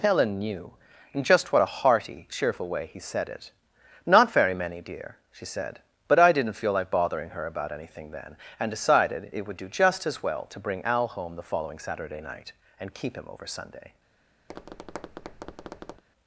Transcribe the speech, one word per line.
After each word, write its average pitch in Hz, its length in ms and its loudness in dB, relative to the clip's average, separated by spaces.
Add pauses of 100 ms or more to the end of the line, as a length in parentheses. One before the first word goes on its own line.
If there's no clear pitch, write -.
Helen 139 360 4
knew 101 340 -6 (400)
in 139 100 -2
just - 300 4
what 131 80 8
a - 220 2
hearty, 107 480 2
cheerful 104 400 -2
way 85 200 -4
he 95 120 -14
said - 280 -4
it. - 220 -14 (560)
"'Not 220 240 8
very 95 240 4
many, 87 260 -4
dear,' - 360 -12 (160)
she - 120 -16
said; 90 360 -8 (260)
but 147 140 8
I 175 100 10
didn't 123 220 0
feel 104 180 0
like 95 180 0
bothering 85 420 0
her 82 140 -6
about 80 280 -6
anything 78 400 -12
then, 73 240 -12 (240)
and 113 100 -2
decided 104 600 2
it 101 120 -4
would 101 120 -8
do 95 100 -10
just 185 400 2
as - 160 -4
well 80 280 -2
to - 80 -12
bring 98 260 -4
Al 120 260 0
home 85 280 -8
the 87 120 -12
following 78 300 -4
Saturday 78 420 -8
night 69 320 -14 (260)
and 98 140 -10
keep 127 240 -8
him 82 100 -10
over - 200 -14
Sunday." - 480 -14 (2250)